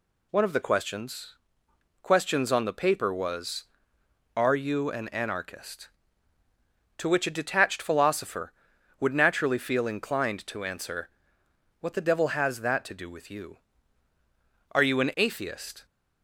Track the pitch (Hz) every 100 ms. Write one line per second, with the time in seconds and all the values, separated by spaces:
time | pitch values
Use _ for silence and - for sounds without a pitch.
0 | _ _ _ 196 208 139 - 101 - 101
1 | 120 - - _ _ _ _ _ _ _
2 | - 185 - 151 123 123 110 - 180 190
3 | 107 92 90 87 87 - - _ _ _
4 | _ _ _ 113 120 139 139 143 139 117
5 | 110 113 113 92 - - - - - _
6 | _ _ _ _ _ _ _ _ _ -
7 | 160 180 170 160 151 190 196 - - 151
8 | 147 - - - 85 _ _ _ _ _
9 | 131 143 156 - 143 123 - 127 117 107
10 | - 135 127 101 - 107 95 90 - 87
11 | 85 _ _ _ _ _ _ _ 165 160
12 | 156 165 151 147 139 120 117 131 - 92
13 | 87 85 - 104 82 82 _ _ _ _
14 | _ _ _ _ _ _ _ 139 139 131
15 | 131 - 220 - 87 - - - _ _
16 | _ _